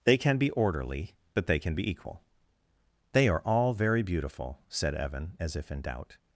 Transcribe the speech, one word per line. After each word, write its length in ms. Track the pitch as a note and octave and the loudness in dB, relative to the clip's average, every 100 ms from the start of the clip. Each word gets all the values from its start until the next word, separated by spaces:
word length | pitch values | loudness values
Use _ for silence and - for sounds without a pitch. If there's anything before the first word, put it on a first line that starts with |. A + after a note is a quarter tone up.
They 140 | - C3 | 4 4
can 200 | D3 C3+ | 4 2
be 120 | C#3 | 0
orderly, 640 | - G#2+ D2+ B1+ C#2 G2+ _ _ | 2 0 0 -4 -6 -8 _ _
but 140 | - F2+ | -4 2
they 120 | D#2 | 0
can 160 | E2+ | 0
be 140 | D#2 F#2+ | -2 -2
equal." 340 | E2+ - - _ _ _ _ _ _ _ _ _ | -4 -10 -14 _ _ _ _ _ _ _ _ _
"They 140 | C3 C3 | 2 4
are 140 | D#2+ | 2
all 320 | - A2+ B2 | 2 2 0
very 280 | A2 A2 A2+ | 0 2 2
beautiful," 580 | F#2+ E2+ C2+ - B1+ C2 _ | 0 -2 -4 -8 -10 -12 _
said 280 | - D#2 | -4 -2
Evan, 400 | C#2+ C#2 C2+ E2 - | -2 -4 -6 -10 -6
as 160 | E2 | -6
if 160 | - - | -6 -8
in 100 | C#2+ | -8
doubt. 360 | C#2 B1 - - _ | -8 -8 -14 -20 _